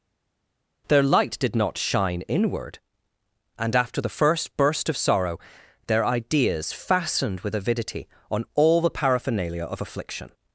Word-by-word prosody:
Their 145 Hz, -1 st, +6 dB
light 140 Hz, 0 st, +3 dB
did -, -, -1 dB
not -, -, 0 dB
"shine 90 Hz, -3 st, 0 dB
inward;" -, -, -1 dB, 0.8 s
and 115 Hz, +2 st, -2 dB
after 125 Hz, +3 st, +1 dB
the 120 Hz, -, -5 dB
first 160 Hz, +2 st, +2 dB
burst 145 Hz, +2 st, +2 dB
of 160 Hz, -, 0 dB
sorrow 90 Hz, -8 st, +1 dB, 0.5 s
their 110 Hz, 0 st, +2 dB
ideas 120 Hz, -, 0 dB
fastened 170 Hz, -, 0 dB
with 105 Hz, +2 st, -4 dB
avidity 115 Hz, +3 st, -3 dB, 0.2 s
on 105 Hz, +2 st, -2 dB
all 160 Hz, +3 st, +5 dB
the 170 Hz, -, +2 dB
paraphernalia 105 Hz, -, -1 dB
of -, -, -7 dB
affliction. -, -, -8 dB
120 Hz, 135 wpm, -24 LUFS, 100-150 Hz, 0.8 s, Their